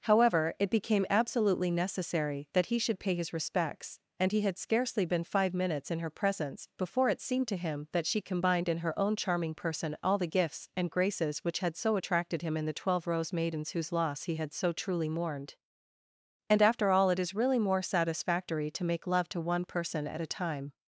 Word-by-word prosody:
However, 210 -8 +5
it 200 -1 0
became 215 -2 +2
absolutely 205 -4 +3
necessary 170 -5 -2
that 180 -2 +3
he 235 0 +1
should 225 -4 0
pay 190 -2 0
his 170 -1 -4
respects, 165 0 -3 0.2
and 185 +1 +3
he 215 0 +2
had 195 -3 0
scarcely 225 -3 +1
been 170 0 0
five 190 +1 +1
minutes 180 -6 -2
in 165 - -1
her 165 -1 -4
presence 160 -4 -2
before 255 +8 +1
it - - 0
seemed 255 0 -1
to 200 - -1
him 155 -4 -4
that 170 -3 0
she 215 - +1
combined 180 -1 +1
in 165 -1 +1
her 165 -1 -3
own 205 +2 +2
charming 175 -6 -1
person 160 -1 -3
all 195 +2 +3
the 180 -3 -1
gifts 165 -2 -1
and 180 -2 -1
graces 180 -5 0
which 170 -1 -2
had 175 -3 -2
so 220 +4 +2
attracted 175 -3 0
him 160 -2 -2
in 155 -1 -2
the 155 - -2
twelve 180 +1 -1
Rose 165 +1 -1
maidens 165 -2 -2
whose 165 -1 -3
loss 165 -4 -1
he 165 -3 -3
had 155 -2 -5
so 175 -2 0
truly 170 -2 -2
mourned; 155 -4 -4 0.9
and 210 0 +6
after 210 -2 +5
all 190 0 +6
it 180 0 +2
is 180 +2 -2
really 250 +2 +3
more 190 -3 +2
satisfactory 165 -3 0
to 175 - -4
make 170 -1 -2
love 180 -1 +1
to 170 - -4
one 175 +1 -1
person 165 -4 -3
at 155 +2 -6
a 160 - -4
time. 150 -6 -4
175 Hz, 210 wpm, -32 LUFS, 165-195 Hz, 0.9 s, and